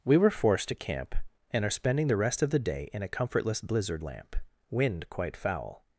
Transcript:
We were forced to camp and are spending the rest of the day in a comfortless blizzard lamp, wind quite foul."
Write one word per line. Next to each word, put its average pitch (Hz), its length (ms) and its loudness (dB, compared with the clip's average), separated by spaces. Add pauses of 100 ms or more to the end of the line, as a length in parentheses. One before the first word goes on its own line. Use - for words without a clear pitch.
We 139 140 6
were 202 140 6
forced - 380 2
to - 60 -4
camp - 400 -6 (360)
and 110 120 0
are 104 60 0
spending 139 380 0
the 123 80 4
rest 104 260 0
of 147 80 2
the 147 100 2
day 73 340 -4
in 101 100 -4
a 95 40 -6
comfortless - 540 -2
blizzard 95 420 -2
lamp, 65 340 -10 (340)
wind 110 400 -2
quite 87 260 -6
foul." 67 480 -6 (160)